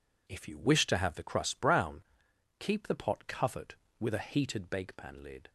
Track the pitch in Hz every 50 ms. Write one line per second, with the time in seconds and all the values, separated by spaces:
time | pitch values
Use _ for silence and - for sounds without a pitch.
0 | _ _ _ _ _ _ 98 - - - 78 76 - 123 151 151 - - - 90
1 | 92 90 - - 82 - - 95 82 - - _ - 139 175 151 92 76 73 76
2 | - _ _ _ _ _ _ _ _ _ _ _ - - 208 208 - - - -
3 | - - 101 - - - - - - 127 - - - - - _ _ _ _ _
4 | 107 117 107 101 - - - 147 139 - - 107 87 - - 95 92 - - -
5 | - 69 69 69 69 71 67 67 - -